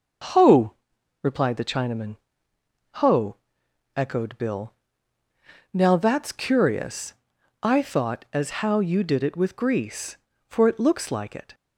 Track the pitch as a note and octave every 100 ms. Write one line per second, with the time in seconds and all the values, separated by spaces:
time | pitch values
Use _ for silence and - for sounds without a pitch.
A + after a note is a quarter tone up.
0 | _ _ - F#4 F4 D3 A2 _ _ _
1 | _ _ C#3 C3 C3 A#2 A#2+ C3+ B2 A2+
2 | G#2+ G#2+ _ _ _ _ _ _ _ -
3 | C#4 D3+ G2+ - _ _ _ _ _ -
4 | C3+ B2+ A2+ - A2+ G2+ A2 _ _ _
5 | _ _ _ _ - - _ F#3 F#3 F3+
6 | A3 C#4 - - - C4 D#3 G#2 - -
7 | - _ _ _ _ _ A3 C#4 C#4 D3
8 | A#2 A#2+ - C#3+ C#3+ - G#3+ G#3+ F3+ F#3
9 | F3 C3+ C#3 E3+ F#3 - B3 A3 G#2+ -
10 | - - _ _ _ - A3+ A3+ B3 E4+
11 | - - G#3 - - - _